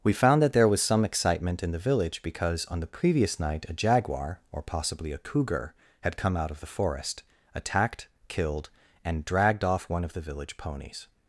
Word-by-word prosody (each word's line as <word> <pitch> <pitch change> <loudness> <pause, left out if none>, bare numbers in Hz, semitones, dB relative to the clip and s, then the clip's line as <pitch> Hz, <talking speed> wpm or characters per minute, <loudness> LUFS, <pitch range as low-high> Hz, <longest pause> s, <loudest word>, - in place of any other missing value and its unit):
We 105 - +5
found 130 +8 +7
that 145 -2 +5
there 115 -2 +8
was 100 -2 +4
some 110 0 +4
excitement 90 -2 0
in 90 -3 -2
the 85 0 -7
village 130 -12 +1
because 85 0 -2
on 85 - -6
the 80 - -6
previous 140 - +2
night 75 -2 -3
a - - -7
jaguar, 90 - +1
or - - -8
possibly 80 -2 -4
a 70 - -8
cougar, 145 -5 -2 0.3
had - - -2
come 95 -1 0
out 80 -2 -2
of 75 0 -11
the - - -13
forest, - - -3 0.3
attacked, - - -1 0.2
killed, 75 -1 -4 0.3
and 80 -2 -4
dragged 105 +2 +3
off 95 -1 0
one 85 0 -1
of 85 - -9
the 90 - -7
village 70 -2 -9
ponies. 70 -3 -10
90 Hz, 195 wpm, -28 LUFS, 80-105 Hz, 0.3 s, there